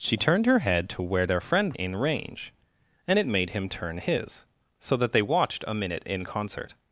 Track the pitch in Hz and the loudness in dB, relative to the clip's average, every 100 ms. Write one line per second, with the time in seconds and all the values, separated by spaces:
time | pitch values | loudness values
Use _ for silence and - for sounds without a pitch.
0 | - 110 - 185 226 254 117 87 90 - | 0 2 4 4 4 2 4 2 0 -6
1 | 90 92 90 90 - 180 202 - 92 95 | -2 0 2 0 2 0 0 -4 -6 -2
2 | 143 139 - - - _ _ _ _ _ | -2 -2 -6 -12 -16 _ _ _ _ _
3 | - 202 170 101 90 104 95 - 85 85 | 0 2 4 0 0 -2 -4 -6 -6 -4
4 | - 160 - - - _ _ _ - 127 | 0 -2 -2 -12 -16 _ _ _ 0 2
5 | 123 117 104 170 147 - - 107 95 87 | 4 4 4 2 2 -2 -4 -4 -2 -4
6 | - 95 90 107 104 - - - _ | -4 -4 -4 -4 -4 -6 -10 -16 _